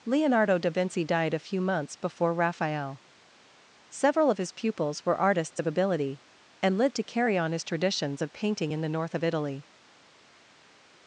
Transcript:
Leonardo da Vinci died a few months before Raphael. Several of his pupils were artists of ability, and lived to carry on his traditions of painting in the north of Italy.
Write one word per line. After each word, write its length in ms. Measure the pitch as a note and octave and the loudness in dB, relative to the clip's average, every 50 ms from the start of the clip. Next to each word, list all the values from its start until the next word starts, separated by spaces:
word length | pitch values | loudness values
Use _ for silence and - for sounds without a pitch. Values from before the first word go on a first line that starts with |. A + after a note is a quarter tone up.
| _ | _
Leonardo 540 | A3+ B3 D4 D#4 D4 B3 A3+ G#3+ G3+ F#3+ | 0 0 2 4 4 4 4 4 4 2
da 140 | F3 E3 F3 | 2 2 0
Vinci 320 | E3 F#3 F3+ F#3 - F#3 E3 | 0 0 -2 0 -2 -4 -2
died 320 | D3+ F3 E3 E3 D#3 D#3+ | 0 0 0 0 0 -2
a 40 | D3+ | -4
few 220 | - - G3+ F#3 | -4 -4 -4 -2
months 340 | F#3 F#3 F#3+ E3 C#3+ - - | 0 0 0 -2 -4 -6 -8
before 380 | - - F3 - - F3 E3+ E3+ | -8 -8 -8 -2 0 0 0 2
Raphael. 680 | E3+ E3+ E3+ F3 - E3+ D#3 D3+ D3+ C#3+ C3+ C#3 C3+ - - - - - - - - - - - - - - - - - | 2 0 0 0 -2 -2 -2 -2 -4 -6 -8 -10 -14 -18 -20 -20 -20 -20 -20 -20 -20 -20 -20 -20 -20 -20 -20 -20 -20 -20
Several 440 | - - - - C#4 D4 E4 D#4 C#4 | -18 -4 2 2 2 4 6 4 4
of 80 | G#3 - | 4 2
his 120 | F#3 - | -2 -6
pupils 540 | - - - A3 - - D#3+ D3 D3+ - - | -6 -4 -4 -4 -2 0 -2 -2 -2 -2 0
were 100 | F3+ E3 | 0 0
artists 460 | - F#3 G3 G3 E3+ D#3+ - - - | 4 4 2 2 2 -2 -2 -4 -4
of 80 | D3+ | -4
ability, 560 | E3 D3+ F3 F#3 G3 F3+ D3+ C#3+ C#3 C#3 - - - - - - - - - | -2 0 0 2 2 2 0 0 -4 -4 -8 -14 -20 -20 -20 -20 -20 -8 -2
and 160 | - F#3+ F#3+ G3 | 0 0 2 2
lived 160 | B3 C#4 - | 2 0 0
to 60 | - | -2
carry 340 | G#3+ - - A#3 A#3+ A#3+ G3+ | -6 -4 -2 0 0 2 2
on 140 | F3+ E3 D#3+ | 2 0 0
his 140 | E3 E3 - | -2 -4 -4
traditions 580 | - F3 D#3 E3+ F#3+ G3 - E3 C#3+ C#3+ - | -4 -2 0 0 0 0 -2 -4 -4 -2 -4
of 100 | D#3+ C#3+ | -4 -6
painting 420 | - - - G#3 G#3+ - E3+ D3+ | -4 -4 -2 -2 -2 -2 -2 -2
in 100 | D#3 D#3 | -2 -2
the 80 | D#3+ D#3 | -2 -2
north 260 | D#3 D#3+ E3 E3 - | -2 -2 -4 -4 -4
of 80 | D#3 D#3+ | -2 -2
Italy. 460 | E3 D#3+ D#3 D3+ C#3+ C3+ C#3 D3 - - - - - - - - - - - - - - - - - - - - - - - - - - - - | 0 0 0 -2 -2 -6 -8 -12 -16 -20 -20 -20 -20 -20 -20 -20 -20 -20 -20 -20 -20 -20 -20 -20 -20 -20 -20 -20 -20 -20 -20 -20 -20 -20 -20 -20